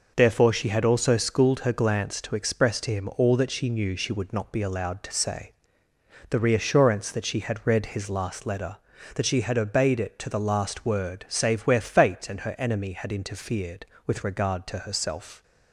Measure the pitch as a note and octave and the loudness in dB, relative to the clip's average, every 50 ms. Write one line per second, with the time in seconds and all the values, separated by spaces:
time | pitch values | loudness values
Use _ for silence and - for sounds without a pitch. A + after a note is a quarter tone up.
0 | _ _ _ - B2 A2+ - - A#2+ A#2 A2 - - A2 G#2 A2+ A2+ A2+ A#2+ A#2+ | _ _ _ 4 4 6 8 6 6 6 6 0 -4 -2 0 2 4 4 2 4
1 | - - A#2+ A2 - - - - C3 C3 C3+ - - B2 A#2 - A#2+ A2 G#2+ G#2 | 4 2 2 2 0 -2 2 4 4 4 4 0 -2 -4 0 2 2 2 2 0
2 | G2 G2+ - - - - A#2+ G#2 - - - _ C3+ A#2+ A2 - - - A2 G2 | -2 -4 -8 -10 -6 -6 -6 -4 -4 -6 0 _ 2 2 2 -2 -4 -4 -4 -4
3 | F#2+ G#2 - - B2+ A#2+ B2 B2 C3 A#2+ - - C#3 B2 A#2 A2 G#2 F#2+ F#2 F2+ | -4 -6 0 2 4 4 4 4 2 -2 -2 -4 -4 -2 -2 -2 -2 -2 -2 -4
4 | - - G#2 G2+ F#2+ - - G2+ F#2+ - - A2 G2+ F#2+ F#2+ F#2 F#2 F2+ F#2 G2+ | -4 -4 -4 -6 -6 -4 -6 -6 -6 -4 -4 -4 -4 -2 -4 -4 -4 -4 -6 -8
5 | - - - - - - - - - - _ _ _ _ _ _ _ _ _ _ | -12 -10 -6 -4 -4 -4 -6 -8 -12 -16 _ _ _ _ _ _ _ _ _ _
6 | _ _ - - - - - A#2+ G#2+ A#2 A2+ G#2 - - - C#3+ C3+ B2 G#2 G2+ | _ _ -20 -20 -8 -2 0 2 4 4 4 2 2 4 6 6 6 6 4 2
7 | - - - A#2 - - - A2 - - A2+ G#2+ - A#2+ A2+ A2 G#2+ - - A2 | -4 -6 -8 -6 -6 -4 -4 -4 -4 -4 -6 -2 0 2 2 2 2 -2 -8 -8
8 | G#2 G#2 G2 F#2+ F#2 F2+ - - - A2 G2 G2 F#2 E2 - _ _ _ _ - | -6 -4 -4 -4 -4 -6 -8 -8 -6 -6 -6 -6 -6 -8 -10 _ _ _ _ -20
9 | - - - - B2 - C3 B2+ G#2 A#2+ B2 A#2 G#2+ G#2 - C3 C3+ C#3 C3 A2+ | -20 -8 -4 -4 -2 0 0 0 0 0 0 0 0 2 2 4 4 4 2 2
10 | G2+ - _ - - A#2+ - G#2 G#2 G#2 G#2 G#2 G2 - - - - B2 G#2 G2+ | -2 -6 _ -10 -8 -4 -2 -2 0 2 2 0 0 -2 -6 -6 -2 -2 -2 0
11 | F#2 F2 F#2 G2+ - - - - - A2+ A2+ G#2+ - C#3+ B2+ A#2 - - - - | -2 -4 -8 -10 -12 -8 -4 -2 0 0 0 0 2 2 2 2 2 2 4 4
12 | D3+ G#2 F2+ - - - G2+ F#2+ - A2 G2 - C3 A#2+ A2 G2+ G2 F#2+ F2+ - | 4 4 2 -6 -10 -10 -10 -8 -8 -8 -6 -4 -2 -2 0 -2 -2 -6 -8 -8
13 | - G#2 G#2 G2 F#2+ - G#2+ - - - A#2+ G#2 F#2 F2 E2+ - - _ _ - | -8 -6 -6 -6 -6 -8 -10 -12 -6 -4 -4 -4 -4 -6 -10 -14 -18 _ _ -10
14 | _ - - - - G#2 F#2 - G2+ F#2+ F#2+ F2+ F#2 - - F#2+ - G#2 G2+ - | _ -4 -4 -2 -4 -4 -2 0 0 0 0 -2 -6 -8 -10 -8 -8 -6 -4 -4
15 | - - D#2 D#2 - - - - _ _ _ _ _ _ | -4 -4 -6 -8 -10 -16 -20 -20 _ _ _ _ _ _